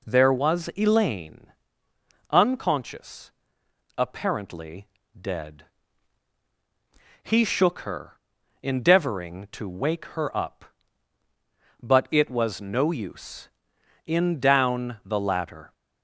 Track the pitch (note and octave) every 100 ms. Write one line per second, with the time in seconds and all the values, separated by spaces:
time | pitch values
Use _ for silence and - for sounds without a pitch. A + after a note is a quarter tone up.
0 | - B2 C3 C3 C#3+ F3 E3 - G#3 A3
1 | F#3 G2 D#2 D#2 - _ _ _ _ _
2 | _ _ _ D#3+ A3 B3+ - C#3+ - -
3 | - - - _ _ _ _ _ _ -
4 | B2+ - G3+ C3 G2+ E2 D#2+ F2 - _
5 | _ G2 G2 F2 D#2 D2+ - _ _ _
6 | _ _ _ _ _ _ _ _ _ _
7 | _ _ - A3+ A3+ - F3+ - - D#2+
8 | D2+ _ _ _ _ _ C#3 C3 A#2+ F#3
9 | D3+ G2 F2 F2 G2+ - G2+ F#2 C#3 E3
10 | - - D3+ G#2+ F2+ _ - _ _ _
11 | _ _ _ _ _ _ _ _ A2+ C3
12 | C3 D3+ D3 B2 A2+ G2 G2+ A2 D3+ D3
13 | F#2+ - - - - _ _ _ _ _
14 | - E3 F3 D#3+ C3+ C3+ B2+ B2 B2 A2+
15 | F#2+ G#2 G2+ F2+ F2 D#2+ D#2 _ _ _